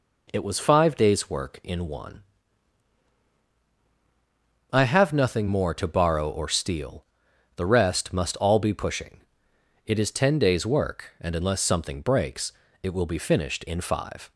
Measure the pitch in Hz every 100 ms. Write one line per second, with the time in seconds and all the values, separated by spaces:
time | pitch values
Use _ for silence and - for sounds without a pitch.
0 | _ _ _ 104 101 90 - 151 165 -
1 | 107 101 - 71 67 - - 87 85 67
2 | - 104 _ _ _ _ _ _ _ _
3 | _ _ _ _ _ _ _ _ _ _
4 | _ _ _ _ _ _ _ 131 127 175
5 | 202 151 127 113 101 98 87 78 87 92
6 | 87 78 76 - 76 - - 82 67 76
7 | _ _ _ _ _ - 90 120 92 90
8 | - 92 87 - 101 107 107 98 85 -
9 | - - _ _ _ _ _ _ - 107
10 | 104 - 139 151 101 87 107 143 - -
11 | - _ 85 82 92 95 - 87 78 69
12 | 90 131 71 - - _ _ _ 95 90
13 | 82 85 - 110 69 - - 85 - 78
14 | - - -